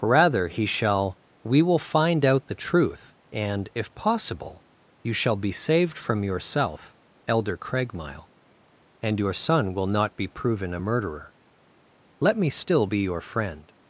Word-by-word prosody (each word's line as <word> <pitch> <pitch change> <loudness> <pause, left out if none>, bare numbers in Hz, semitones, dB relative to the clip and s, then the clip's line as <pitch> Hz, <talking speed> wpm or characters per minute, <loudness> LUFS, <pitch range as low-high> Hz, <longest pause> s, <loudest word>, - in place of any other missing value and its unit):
Rather 125 - +5
he 85 +6 -2
shall" 100 -3 +1 0.3
"We 130 +7 +5
will 170 0 +4
find 155 0 +2
out 135 0 +3
the - - -6
truth, - - 0 0.2
and, 100 -2 -4
if 115 -2 -6
possible, 220 +1 -2 0.4
you 115 - -3
shall 115 +1 +2
be 100 0 -3
saved 160 - +3
from 110 -3 -2
yourself, 95 -2 -1 0.3
Elder 115 -2 0
Craigmile, 90 - -6 0.7
and 110 -2 -1
your 100 -2 0
son 135 - +1
will 95 0 -2
not 105 +1 0
be 100 - -4
proven 100 -3 -3
a 90 - -6
murderer. 100 -5 -4 0.9
Let 215 +4 +4
me 185 -7 +1
still 150 - +2
be 105 +1 -1
your 90 -4 -3
friend." 90 -10 -6
110 Hz, 150 wpm, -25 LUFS, 95-135 Hz, 0.9 s, Rather